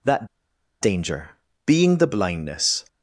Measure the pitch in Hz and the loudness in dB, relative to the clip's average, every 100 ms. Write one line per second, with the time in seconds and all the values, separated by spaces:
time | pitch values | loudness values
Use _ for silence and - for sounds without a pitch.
0 | - 139 220 _ _ _ _ _ 110 92 | 0 -2 -6 _ _ _ _ _ 0 0
1 | 87 73 71 _ _ _ - 156 175 175 | -4 -8 -10 _ _ _ 2 4 4 4
2 | 165 110 90 85 76 76 - - - _ | 2 0 -2 -4 -8 -6 -4 -4 -10 _